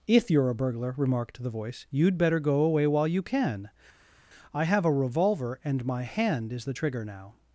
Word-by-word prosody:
"If 230 -3 +5
you're 140 -5 +5
a 125 - 0
burglar," 125 0 -3
remarked 125 -4 -2
the 125 - -4
voice, 110 +2 -9
"you'd 170 +7 +3
better 165 -1 +3
go 145 -1 +2
away 155 -1 +3
while 150 +1 +3
you 185 +4 0
can. 115 - -2 0.8
I 150 +2 0
have 205 +2 +2
a 165 - +5
revolver, 135 - 0
and 135 -4 -2
my 125 0 -3
hand 125 - -2
is 120 -2 -8
the 135 - -5
trigger 125 -5 -4
now." 100 +1 -14
135 Hz, 200 wpm, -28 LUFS, 125-165 Hz, 0.8 s, If